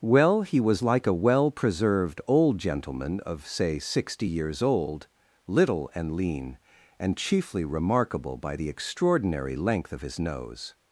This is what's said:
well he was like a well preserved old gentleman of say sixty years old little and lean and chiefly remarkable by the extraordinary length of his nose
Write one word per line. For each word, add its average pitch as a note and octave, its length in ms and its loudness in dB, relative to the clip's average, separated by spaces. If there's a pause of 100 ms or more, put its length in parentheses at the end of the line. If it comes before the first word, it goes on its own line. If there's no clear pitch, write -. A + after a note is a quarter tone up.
well D3+ 380 6
he F3 180 0
was A2 220 4
like A#2+ 240 2
a G2+ 80 4
well B2 380 4
preserved G2 760 0
old C#3+ 300 4
gentleman D2 640 -4
of D#2 280 -8
say D#2+ 300 -2
sixty - 480 -4
years D#2+ 380 -4
old E2 460 0 (380)
little F#2+ 480 2
and D#2+ 200 -4
lean C#2+ 440 -4 (400)
and F#2+ 200 -2
chiefly G#2 480 -2
remarkable D#2+ 720 -2
by C#2+ 180 -6
the D2+ 160 -4
extraordinary E2+ 880 -2
length F#2 360 -2
of C#2+ 100 -8
his C#2+ 180 -8
nose B1+ 560 -6 (160)